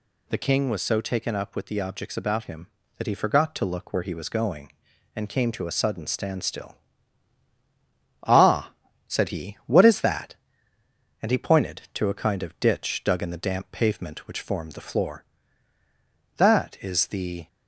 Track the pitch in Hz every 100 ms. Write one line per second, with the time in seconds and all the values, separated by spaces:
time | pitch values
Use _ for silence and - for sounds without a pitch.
0 | _ _ _ 110 - 139 139 101 - 110
1 | - 120 - 104 101 - - 104 92 95
2 | 95 - 101 110 - 78 87 _ _ _
3 | - 98 104 143 156 - 98 87 - 92
4 | 90 82 78 110 110 76 73 _ _ _
5 | _ - 107 139 120 - 85 - 110 87
6 | 76 - 98 95 - - - - _ _
7 | _ _ _ _ _ _ _ _ _ _
8 | _ _ - 123 180 82 - _ _ _
9 | _ - 98 87 90 - - 139 226 -
10 | 104 76 - - _ _ _ _ _ _
11 | _ _ 110 123 - 160 85 80 - -
12 | 101 - 110 98 87 _ 117 92 - -
13 | - 90 87 85 98 95 - - 110 -
14 | 82 76 - - - 92 80 - - 110
15 | 87 76 _ _ _ _ _ _ _ _
16 | _ _ _ - 196 208 - - 98 90
17 | - 98 90 87 80 _